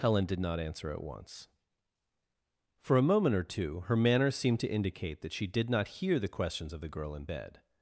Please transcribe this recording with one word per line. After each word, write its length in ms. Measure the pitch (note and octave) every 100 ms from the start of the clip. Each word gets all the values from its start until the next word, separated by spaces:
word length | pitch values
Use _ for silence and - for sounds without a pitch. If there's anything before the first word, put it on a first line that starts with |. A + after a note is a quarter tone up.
Helen 240 | A#2+ G#2+
did 140 | F#2 F#2
not 200 | F2+ E2
answer 300 | D#2+ D#2 D#2
at 140 | E2
once. 440 | D#2 A1 - - - _ _ _ _ _ _ _ _ _ _ _ _ _
For 180 | - C3
a 60 |
moment 320 | C#3+ G#3 F3
or 80 | G2
two 380 | F2+ - D#2+ E2
her 140 | E2+
manner 360 | A2+ A#2 B2 C#3
seemed 280 | - C3 A#2
to 60 | -
indicate 540 | G#2+ F#2+ - E2+ D2
that 100 | D#2+
she 140 | -
did 240 | G2 A2+ A#2
not 300 | A#2 G2+ -
hear 180 | F#3 D#3
the 100 | F#2+
questions 460 | - E2+ - D#2
of 80 | D#2+
the 80 | D#2+
girl 260 | D#2 D2+
in 120 | D2+
bed. 400 | C#2+ D2+ G1+ - _ _